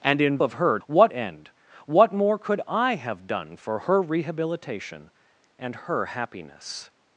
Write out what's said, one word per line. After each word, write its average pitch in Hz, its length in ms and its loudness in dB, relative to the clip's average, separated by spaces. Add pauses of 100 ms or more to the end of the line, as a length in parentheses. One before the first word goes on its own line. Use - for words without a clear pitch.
And 143 180 2
in 143 220 2
of 131 120 0
her 135 320 2
what 190 280 6
end 87 380 -8 (340)
what 180 280 6
more 202 260 2
could 208 300 -2
I 233 260 0
have 113 320 -8
done 85 300 -6
for 110 240 -6
her 190 200 4
rehabilitation 156 1080 -6 (480)
and 123 160 -8
her 123 320 -4
happiness? 90 880 -12 (240)